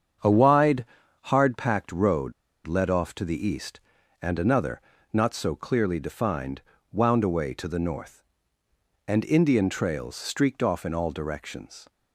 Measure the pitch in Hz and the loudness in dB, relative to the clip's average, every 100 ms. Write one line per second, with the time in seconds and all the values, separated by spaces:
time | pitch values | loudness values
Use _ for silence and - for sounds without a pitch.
0 | _ _ 107 107 135 143 151 131 117 _ | _ _ 4 6 6 6 4 0 -6 _
1 | _ _ - 135 139 117 127 101 - 87 | _ _ 0 2 2 0 -2 -2 -4 0
2 | 101 80 65 - _ _ - 87 92 90 | 2 2 -4 -12 _ _ -4 0 2 0
3 | 85 - 85 82 101 76 - - _ _ | -2 -8 -6 -4 -4 -4 -10 -18 _ _
4 | _ _ 85 85 92 131 71 60 _ _ | _ _ -4 0 2 2 0 -8 _ _
5 | _ 110 113 - 95 73 - 123 101 85 | _ 0 0 0 -4 -4 -2 0 0 -2
6 | 69 - 113 78 65 67 _ _ _ 90 | -6 -4 -2 -2 -6 -10 _ _ _ 0
7 | 117 120 101 85 71 65 85 85 87 69 | 2 2 2 0 -4 -6 -6 -4 -4 -6
8 | - _ _ _ _ _ _ _ _ _ | -12 _ _ _ _ _ _ _ _ _
9 | - 107 - 156 160 120 95 - 98 73 | -2 -2 2 2 4 4 2 0 -4 -4
10 | 60 - - - 139 - 117 87 87 82 | -8 -12 -12 0 -2 0 -2 -2 -4 -4
11 | 82 78 76 73 - - 50 - - _ | -4 -6 -8 -8 -12 -16 -16 -20 -20 _
12 | _ | _